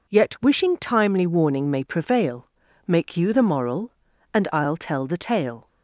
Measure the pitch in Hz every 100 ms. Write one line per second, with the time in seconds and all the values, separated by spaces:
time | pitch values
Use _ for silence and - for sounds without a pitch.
0 | _ 208 220 - 262 - 370 349 - 233
1 | 208 196 175 170 156 135 143 139 139 170
2 | - 247 160 120 _ _ _ _ - 170
3 | - 170 180 226 226 143 123 135 240 _
4 | _ _ _ 190 196 156 143 165 - 139
5 | 135 175 - 226 131 117 _ _